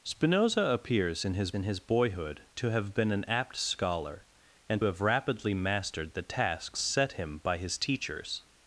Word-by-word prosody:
Spinoza 210 +8 +4
appears 105 - +1
in 95 -2 -2
his 100 -2 -1
in 100 -2 -3
his 100 -3 -2
boyhood 95 - 0
to 120 - -1
have 110 -3 -1
been 110 0 +2
an 100 -1 -1
apt 120 +4 -1
scholar, 90 -3 -1 0.4
and 110 0 +1
have 100 -3 0
rapidly 105 -1 +2
mastered 95 -4 -2
the - - -4
tasks - - -2
set 135 0 +3
him 75 -5 -7
by 90 +3 -1
his 90 0 -3
teachers. 135 +5 -2
100 Hz, 165 wpm, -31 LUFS, 90-120 Hz, 0.4 s, Spinoza